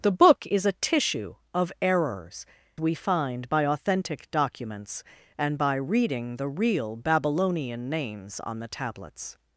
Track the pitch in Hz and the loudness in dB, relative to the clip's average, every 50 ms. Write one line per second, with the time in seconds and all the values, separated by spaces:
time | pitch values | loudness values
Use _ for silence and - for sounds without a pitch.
0 | - 202 185 - 339 370 277 _ - - 202 196 180 202 190 _ - - - 302 | 2 0 6 8 10 10 10 _ 4 -2 -2 2 2 0 0 _ -2 0 2 2
1 | - - - 120 104 87 - _ _ _ - 180 180 175 - _ 180 185 185 180 | 2 0 -2 -4 -6 -8 -12 _ _ _ 0 0 0 0 -2 _ 0 2 4 2
2 | 160 131 101 95 82 87 - - - _ - _ _ _ _ - 160 160 165 - | 2 0 -2 -6 -10 -14 -16 -18 -18 _ -20 _ _ _ _ -2 0 0 0 0
3 | - 202 185 165 147 131 123 123 123 - 156 156 147 143 147 147 _ - 185 190 | 0 0 0 2 0 -2 -4 -6 -4 0 0 2 2 2 0 0 _ 0 0 0
4 | 180 - 156 - - _ - 156 143 127 - - 123 110 107 101 104 - - - | 0 -4 -8 -10 -8 _ 0 0 0 0 -2 -8 -10 -8 -8 -10 -12 -12 -14 -16
5 | - - - - _ _ _ - 147 147 147 139 147 139 139 135 135 139 202 240 | -16 -18 -20 -20 _ _ _ -4 -2 -2 0 0 0 0 0 -2 -2 0 0 0
6 | 240 190 139 120 120 120 123 120 139 143 139 165 220 240 214 147 117 107 113 117 | 2 0 -2 -4 -6 -6 -6 -6 -6 -6 -2 0 0 0 0 0 -2 -4 -8 -6
7 | 120 160 160 156 135 151 147 165 190 185 180 165 139 123 120 120 120 131 156 160 | -2 0 0 2 2 0 0 2 0 0 0 -2 -2 -4 -6 -6 -6 -4 -4 -4
8 | 143 110 107 104 95 104 - - - - 113 113 113 120 - - 139 117 107 95 | -4 -6 -8 -10 -12 -12 -12 -10 -8 -8 -8 -8 -8 -10 -8 -8 -8 -8 -8 -10
9 | 95 76 _ - - - - _ _ _ _ | -14 -16 _ -16 -16 -16 -18 _ _ _ _